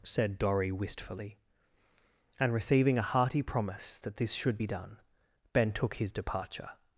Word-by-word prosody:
said 100 +1 +1
Dorry 100 -2 +1
wistfully; 100 +1 -6 1.0
and 130 -3 +3
receiving 130 +3 +5
a 115 - +2
hearty 125 +6 +3
promise 105 -7 -3
that 105 -1 -9
this 115 -1 0
should 125 -5 +1
be 110 0 -3
done, - - -8 0.6
Ben 110 -3 +4
took 110 +2 -1
his 105 -4 -3
departure. - - -6
110 Hz, 145 wpm, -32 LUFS, 100-125 Hz, 1.0 s, receiving